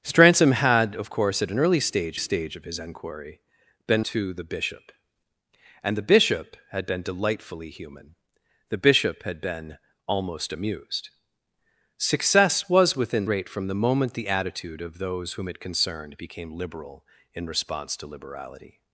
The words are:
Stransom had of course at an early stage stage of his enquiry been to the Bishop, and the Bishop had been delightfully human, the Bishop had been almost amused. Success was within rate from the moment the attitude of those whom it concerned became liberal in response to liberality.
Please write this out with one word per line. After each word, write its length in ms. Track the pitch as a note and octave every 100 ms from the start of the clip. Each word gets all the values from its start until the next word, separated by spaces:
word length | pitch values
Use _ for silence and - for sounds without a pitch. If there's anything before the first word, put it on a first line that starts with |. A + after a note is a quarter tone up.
Stransom 500 | - - E3+ F3 D#3
had 420 | A#2+ C3+ A#2 A2+
of 140 | G2+ G#2
course 320 | - G2+ F#2+
at 100 | F#2+
an 80 | G#2
early 200 | E3+ E3+
stage 380 | - G2+ E2 -
stage 400 | - F#2 D#2+
of 100 | E2+
his 140 | D#2+ E2+
enquiry 640 | E2 D#2+ E2 D2+ D2 D2+ _ _ _ _ -
been 180 | A2
to 300 | A2 A2+ F#2+
the 100 | F2+
Bishop, 480 | E2 F2 - - - _ _ _ _ _ _ _ - -
and 140 | G2+ G#2
the 60 |
Bishop 540 | G#2 B2+ - E2 D#2+ - _
had 140 | F#2+
been 180 | F#2+ F#2
delightfully 680 | F2 F#2 G#2 A2+ - E2+ D#2+
human, 440 | - D#2 C#2 D2 _ _ _ _ _ _
the 60 | G#2
Bishop 460 | C#3 C3+ G#2 D#2+
had 180 | - E2
been 360 | F#2 E2 D#2+ D2 _ _ -
almost 440 | G2 F#2 D#2+ -
amused. 600 | D#2+ G#2 F2+ - - - _ _ _ _ _ _ _ _ _
Success 720 | - D3 - G3+ G3 - -
was 280 | F3+ F3+ C#3
within 320 | A#2 A2+
rate 240 | G2+ G2+ -
from 200 | G#2 F#2+
the 80 |
moment 400 | G2 A#2 C3 B2+
the 140 | A#2 G2+
attitude 520 | F#2+ F#2 - E2+ D#2+
of 160 | E2+ E2+
those 360 | F#2 F#2 F2
whom 140 | - F#2
it 120 | E2+
concerned 580 | F#2+ E2+ F#2+ D#2+ D2+ D2
became 400 | E2+ - E2 E2
liberal 460 | F2+ D#2+ C#2+ C#2 _ _ _
in 100 | -
response 500 | E2+ D#2 - D#2 C#2+ -
to 100 | D2
liberality. 720 | D2 C#2 C#2 C2 C2+ - _ _